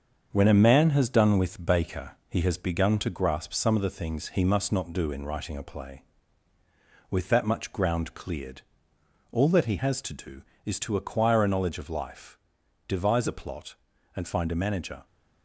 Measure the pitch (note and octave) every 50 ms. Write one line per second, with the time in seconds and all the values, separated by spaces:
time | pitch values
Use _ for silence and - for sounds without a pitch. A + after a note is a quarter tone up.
0 | _ _ _ _ _ _ - G2+ G2+ G#2+ G#2 G2+ G#2 A#2 B2 C#3+ D#3+ D#3+ C#3+ C#3+
1 | C3 A#2 - A#2 G#2+ G#2+ G#2 F#2+ F#2 F2 - - E2+ F2+ F2+ F2 E2 - - C#2+
2 | C#2 C#2+ - _ _ _ - F2+ E2 F2+ E2+ - - F#2+ E2+ F2 F#2+ G#2 G#2+ G#2
3 | - G#2+ F2+ - F#2 E2+ D#2 D#2 - - - - - A#2 A2 G#2+ G2 F#2 - -
4 | E2 D#2+ D#2+ D#2+ - - - G2 F2+ F#2 G2+ G2+ - - A2 F#2+ E2+ E2+ E2 F#2
5 | E2 D2 C#2+ C#2 C#2+ D2 D2+ D2+ - - D2+ C#2+ C#2+ - - C#2+ C2+ C2+ C2+ C2+
6 | _ _ _ _ _ _ _ _ _ _ _ _ _ _ _ _ _ _ _ _
7 | _ _ G2+ F#2 F2+ - A#2+ B2 A2 G#2+ G#2+ - - - - - F#2+ E2+ E2+ E2+
8 | E2 - _ - - - F2 D2 C2+ C2 C2 - _ _ _ _ _ _ _ _
9 | _ _ _ _ _ _ - A#2 C3+ E3 F3+ F3+ - A2+ G#2 E2 C3 C#3 C3+ -
10 | - - D2 - - - C2+ C2+ - _ _ _ _ G#2+ G2 - - - G#2+ F#2+
11 | - - - A2 A2 A#2 A#2 A2 G#2 G2 G2 F#2+ F#2 F2 D#2 - C#2+ D#2+ D#2+ D2+
12 | C#2 B1 - - - - - _ _ _ _ _ _ _ _ _ _ - G2 F2+
13 | F2 G#2 A2+ B2 A2 G#2+ E2+ - - D2 C2+ C#2 - - - _ _ _ _ _
14 | _ _ _ F#2 F2 - - F#2 E2+ E2 E2+ E2+ F#2+ G#2 G#2 F2+ D2+ - - -
15 | - _ _ _ _ _ _ _